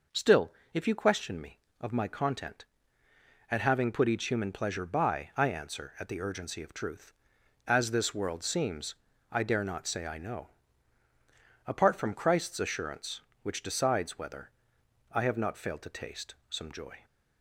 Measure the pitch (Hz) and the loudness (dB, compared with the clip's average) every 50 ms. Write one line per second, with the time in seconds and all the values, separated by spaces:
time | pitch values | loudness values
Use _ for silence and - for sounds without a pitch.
0 | _ _ - - - - 202 123 85 - _ - _ _ - 170 - 233 214 - | _ _ -8 2 8 8 8 8 8 2 _ -20 _ _ -4 -2 0 0 -2 4
1 | - 214 202 - - - 95 82 73 73 - _ _ _ _ _ - 117 113 120 | 4 4 4 4 -2 -6 -8 -8 -8 -12 -16 _ _ _ _ _ -8 -2 -2 -2
2 | 107 95 - - 143 139 131 - - 76 - - - _ _ _ _ _ _ _ | -2 -2 -2 -2 -2 -2 0 -2 -8 -10 -12 -14 -20 _ _ _ _ _ _ _
3 | _ _ _ _ _ _ _ _ _ _ 117 113 120 135 131 127 123 120 110 - | _ _ _ _ _ _ _ _ _ _ -2 2 4 4 4 4 2 0 4 4
4 | 135 117 113 104 - - 127 117 104 98 95 - 110 104 92 95 92 85 90 151 | 4 4 4 2 0 0 0 0 0 -2 -2 -2 -2 -2 -2 -4 -6 -2 0 2
5 | 170 123 82 71 76 - - - 139 135 92 78 73 - - - 73 69 - - | 2 2 2 -2 -6 -6 0 0 0 2 0 -4 -8 -8 -10 -10 -10 -12 -10 -12
6 | 95 - 107 85 92 101 92 92 87 82 - 87 80 - - - 107 85 76 - | -8 -6 -6 -4 -4 -4 -4 -6 -8 -8 -8 -10 -10 -10 -8 -6 -6 -6 -6 -8
7 | - - _ _ _ _ _ _ _ _ _ _ _ - 123 127 123 113 113 117 | -16 -20 _ _ _ _ _ _ _ _ _ _ _ 2 4 4 4 2 2 2
8 | 107 - - 104 101 90 82 82 - - - 175 151 107 82 76 71 - - _ | 2 0 -2 -2 -2 -2 -2 -4 -4 -2 0 0 0 0 -4 -6 -8 -10 -12 _
9 | _ _ _ _ _ _ - 117 113 113 117 104 101 95 90 80 - - - 92 | _ _ _ _ _ _ -2 -2 2 2 2 2 2 -2 -4 -6 -6 -6 -6 -4
10 | 82 80 78 80 82 104 123 85 - - _ _ _ _ _ _ _ _ _ _ | -6 -6 -8 -8 -8 -8 -8 -8 -10 -14 _ _ _ _ _ _ _ _ _ _
11 | _ _ _ _ _ _ _ _ _ _ - _ _ - 117 - 190 196 196 - | _ _ _ _ _ _ _ _ _ _ -20 _ _ -8 2 6 6 6 6 4
12 | - 107 101 - - 165 175 170 - - - - 95 - - - 85 76 71 - | -2 -4 -2 2 4 4 4 4 2 -4 -4 -4 -2 -2 -2 -4 -4 -6 -8 -8
13 | - - - - _ _ _ _ _ 104 101 - - 98 - - 131 131 127 104 | -10 -10 -10 -12 _ _ _ _ _ -6 -6 -4 -6 -4 -2 2 2 4 4 2
14 | 87 82 - - 80 71 - 67 69 - _ _ _ _ _ _ _ _ _ _ | 0 -2 -6 -10 -10 -10 -10 -14 -14 -16 _ _ _ _ _ _ _ _ _ _
15 | _ _ - 113 120 127 113 117 110 98 - - - 98 80 78 - - - - | _ _ -2 0 0 0 0 0 -2 -2 -2 -4 -6 -6 -6 -6 -10 -12 -10 -10
16 | - - - - - - - _ _ _ - - 82 78 80 87 73 67 - - | -10 -10 -10 -12 -12 -14 -16 _ _ _ -8 -8 -8 -10 -10 -12 -12 -12 -14 -18
17 | - _ _ _ _ _ _ _ | -20 _ _ _ _ _ _ _